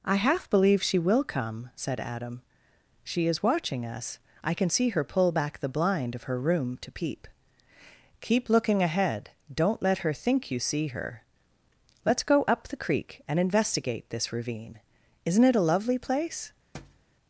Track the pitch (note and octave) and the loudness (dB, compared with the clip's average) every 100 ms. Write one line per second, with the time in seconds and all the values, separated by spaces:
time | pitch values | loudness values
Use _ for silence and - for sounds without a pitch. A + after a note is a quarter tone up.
0 | - G3 A3+ F4+ - G3+ G3 G3 - F3+ | 0 0 2 0 2 4 6 4 2 0
1 | E3 A#3+ C#4+ C#3+ A2+ A2 B2 - - B2+ | 2 2 0 -4 -4 -8 -12 -10 -6 -4
2 | A#2+ A#2+ A#2+ B2 _ _ _ _ _ _ | -4 -6 -8 -10 _ _ _ _ _ _
3 | - F3+ E3 D#3+ G#3+ E4 - B2+ A#2 A#2 | -6 0 0 2 0 0 -2 -6 -6 -8
4 | - - _ _ - E3+ F3+ - B3 F3 | -10 -14 _ _ -6 0 0 2 0 0
5 | C#3+ F#3+ F3+ D#3+ D3 - C3+ D#3 F3+ F#3 | 0 2 2 2 -4 -4 -4 0 0 0
6 | B2 A#2+ - B2+ C#3 F3 B2 B2+ - - | -4 -6 -4 -2 0 0 -2 -6 -12 -6
7 | D#3+ - - _ _ _ _ - - - | -6 -6 -14 _ _ _ _ -20 -20 -20
8 | _ _ - A#3+ A#3+ A3 A3 G3+ F3 E3+ | _ _ 0 0 4 2 4 2 2 2
9 | F#3 G#2+ - _ _ C3+ F3 A3 F#3+ F#3+ | 0 -2 -8 _ _ 0 0 2 0 2
10 | E3 D3 - C4 - B2 - D3 D3+ A#2+ | 0 -2 0 0 0 -4 -2 -2 -4 -4
11 | - A2+ _ _ _ _ _ _ _ _ | -8 -10 _ _ _ _ _ _ _ _
12 | - B3 - C#4+ - A#3+ - - - C#3 | 0 0 4 4 4 0 -2 -8 -2 -2
13 | - - - D#3+ F#3 G3+ G#3+ - B2+ A2+ | -2 -18 -2 0 2 2 0 -2 -4 -6
14 | - A#2 - A#2 A#2+ A2+ A2+ A#2+ _ _ | -6 -8 -4 -4 -4 -8 -10 -18 _ _
15 | _ _ - G3 B3+ B3 D#3+ F3+ A3+ B3+ | _ _ 0 4 6 6 4 2 0 -4
16 | - C4 E4 - - _ _ - - _ | -2 -2 -2 -8 -14 _ _ -20 -20 _
17 | _ _ | _ _